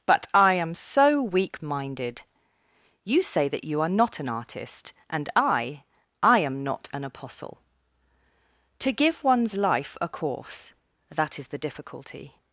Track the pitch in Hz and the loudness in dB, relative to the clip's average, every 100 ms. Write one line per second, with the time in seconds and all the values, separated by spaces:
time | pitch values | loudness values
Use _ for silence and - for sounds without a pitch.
0 | - - - 196 196 185 165 170 - 277 | 4 2 4 6 6 6 0 -2 2 6
1 | 285 294 240 185 190 - 151 143 139 131 | 6 4 2 0 0 -4 -4 -4 -4 -4
2 | 123 120 - _ _ _ _ _ _ _ | -6 -8 -18 _ _ _ _ _ _ _
3 | - 294 381 165 143 151 156 151 160 196 | 0 0 2 0 0 -2 -4 -2 0 2
4 | 233 - 135 113 120 - - - - _ | 2 0 -6 -6 -8 -12 -10 -10 -12 _
5 | _ 160 147 - 269 143 120 147 _ _ | _ -6 0 0 2 0 -2 -10 _ _
6 | _ _ 208 240 147 135 139 - - 143 | _ _ 4 4 2 -2 -4 -6 -6 -8
7 | 139 - 131 - - - _ _ _ _ | -8 -12 -10 -8 -10 -16 _ _ _ _
8 | _ _ _ _ _ _ _ _ 269 226 | _ _ _ _ _ _ _ _ -4 2
9 | 302 320 277 247 233 196 196 127 143 - | 0 2 2 2 2 0 2 0 -2 -6
10 | 170 - 156 123 - - - _ _ _ | -6 -4 -6 -6 -8 -10 -10 _ _ _
11 | _ - 151 - 135 143 147 - - 127 | _ -4 -2 -4 -10 -8 -8 -8 -14 -14
12 | 131 - 139 _ _ | -14 -14 -16 _ _